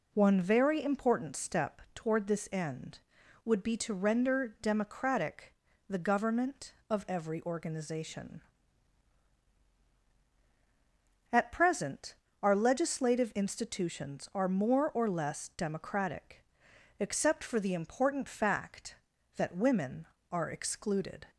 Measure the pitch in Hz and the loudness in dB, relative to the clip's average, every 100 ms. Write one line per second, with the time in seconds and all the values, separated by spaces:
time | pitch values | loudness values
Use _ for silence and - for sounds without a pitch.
0 | _ 214 202 196 180 226 277 311 269 277 | _ 4 6 6 4 4 4 2 0 2
1 | 254 214 160 - - 180 143 - - - | 2 2 0 -8 -2 -2 -2 -6 -20 -6
2 | 226 220 202 208 - 190 165 127 - - | 0 0 0 -2 -2 -4 -4 -6 -12 -16
3 | _ _ - - - 214 226 226 - 185 | _ _ -20 -12 0 0 0 -4 -4 0
4 | 208 233 254 262 247 - 220 214 202 - | 2 2 2 0 -2 -4 0 0 -2 -4
5 | 262 254 156 - - _ _ _ _ 196 | -2 0 -2 -6 -20 _ _ _ _ -4
6 | 170 202 226 233 254 - - _ _ 214 | 0 0 0 0 -2 -6 -20 _ _ -4
7 | 196 180 160 160 170 165 165 160 151 160 | -2 -6 -4 -6 -6 -6 -6 -8 -6 -8
8 | 160 - - 165 _ _ _ _ _ _ | -8 -10 -14 -16 _ _ _ _ _ _
9 | _ _ _ _ _ _ _ _ _ _ | _ _ _ _ _ _ _ _ _ _
10 | _ _ _ _ _ _ _ _ _ _ | _ _ _ _ _ _ _ _ _ _
11 | _ _ _ 233 233 - 349 339 139 - | _ _ _ 2 2 4 4 4 -4 -6
12 | - - _ _ 202 202 233 262 339 - | -14 -18 _ _ 4 6 4 4 0 2
13 | 247 247 240 208 196 - 220 - 170 - | 2 2 2 0 -2 -4 -6 -4 -4 -4
14 | 143 139 - 202 185 190 214 262 302 240 | -10 -10 -8 -2 0 2 2 2 2 0
15 | 226 170 147 151 - - 160 156 - 208 | -2 0 -2 -6 -12 -6 -6 -6 -4 -2
16 | 190 - _ - _ _ _ - - _ | -2 -6 _ -20 _ _ _ -20 -20 _
17 | 202 - 294 311 - 233 196 180 165 - | -4 2 2 0 -2 -2 0 -2 -6 0
18 | 269 277 - - 208 160 165 - - - | 0 0 -8 0 0 0 -4 -16 -18 -20
19 | _ _ _ - 175 175 247 226 131 156 | _ _ _ -4 -4 2 2 2 0 -8
20 | 160 _ _ 175 151 127 - - 214 196 | -14 _ _ -4 -4 -6 -8 -6 -2 -2
21 | - - - | -2 -12 -18